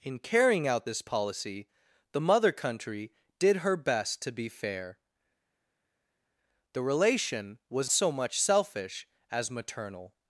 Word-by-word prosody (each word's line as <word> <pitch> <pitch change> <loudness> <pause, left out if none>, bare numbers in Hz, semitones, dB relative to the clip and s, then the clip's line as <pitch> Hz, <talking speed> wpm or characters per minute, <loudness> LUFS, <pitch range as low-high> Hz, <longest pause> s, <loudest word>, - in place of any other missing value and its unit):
In 130 -2 -9
carrying 230 - +4
out 120 -3 0
this 115 - -4
policy 100 0 -5 0.4
the 145 - -1
mother 205 +7 +5
country 110 -2 -7 0.3
did 195 +2 +5
her 190 0 +1
best 160 - -1
to 135 - -4
be 115 -1 -7
fair; 95 -4 -8 1.8
the 130 - -3
relation 135 - +1
was 130 +1 -2
so 140 - +5
much 130 -3 -2
selfish 200 - +1 0.2
as 120 0 -2
maternal. 100 -6 -10
125 Hz, 130 wpm, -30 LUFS, -, 1.8 s, mother